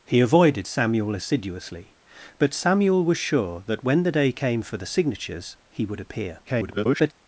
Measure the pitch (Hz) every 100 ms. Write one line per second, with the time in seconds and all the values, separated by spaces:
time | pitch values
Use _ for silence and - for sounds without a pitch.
0 | - 123 123 165 170 110 92 - 113 113
1 | 104 101 - 135 95 90 - 85 95 _
2 | _ - - _ 143 - 175 196 196 185
3 | 170 170 - 143 95 85 101 110 127 151
4 | 175 156 139 - 131 117 107 101 92 -
5 | 156 104 - 85 - - _ - 104 101
6 | - - 95 82 - 123 101 - 107 143
7 | 151 _